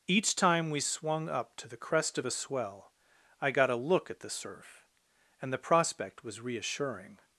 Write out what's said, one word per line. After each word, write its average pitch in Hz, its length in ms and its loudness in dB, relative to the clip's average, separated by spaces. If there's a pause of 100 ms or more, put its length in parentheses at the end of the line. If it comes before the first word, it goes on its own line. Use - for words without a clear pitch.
Each 196 280 4
time 170 340 4
we 147 100 -2
swung 156 500 -2
up 143 280 -4
to - 100 -16
the 120 100 -14
crest - 400 0
of 127 100 -2
a 120 60 -2
swell 101 600 -6 (500)
I 139 100 2
got 131 180 6
a 123 60 2
look 147 340 0
at - 100 -12
the 104 100 -14
surf, - 560 -12 (560)
and 131 120 -4
the 127 40 -4
prospect - 680 0
was 110 180 -10
reassuring. 110 800 -6 (180)